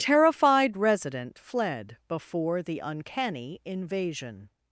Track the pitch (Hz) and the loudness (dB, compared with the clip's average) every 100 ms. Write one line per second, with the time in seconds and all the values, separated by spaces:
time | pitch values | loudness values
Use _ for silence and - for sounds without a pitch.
0 | - 294 320 311 285 269 269 190 214 208 | 6 6 6 6 6 6 2 2 2 2
1 | 143 127 123 - - 247 208 127 104 117 | -2 -8 -10 -14 -6 -2 -2 -4 -8 -18
2 | _ 165 - 170 160 175 170 160 147 156 | _ -8 -4 -4 -2 -2 -4 -6 -6 -8
3 | 147 - 247 143 123 190 175 185 180 190 | -6 -4 -4 -6 -10 -12 -8 -8 -4 -4
4 | 180 147 123 98 104 _ _ | -4 -6 -10 -14 -18 _ _